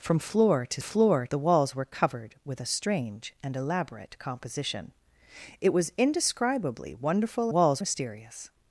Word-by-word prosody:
From 170 - +2
floor 190 - +3
to 135 - -5
floor 190 - +3
the 145 - -1
walls 145 -4 +3
were 135 0 -5
covered 115 -4 -2
with 130 -3 -9
a 125 - -8
strange 120 - -2
and 135 -1 -6
elaborate 165 +6 -5
composition. 130 +1 -7 0.7
It 190 -1 +5
was 175 -2 +1
indescribably 255 - +1
wonderful 220 - -1
walls 170 -4 +4
mysterious. 115 - -6
145 Hz, 140 wpm, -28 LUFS, 130-200 Hz, 0.7 s, It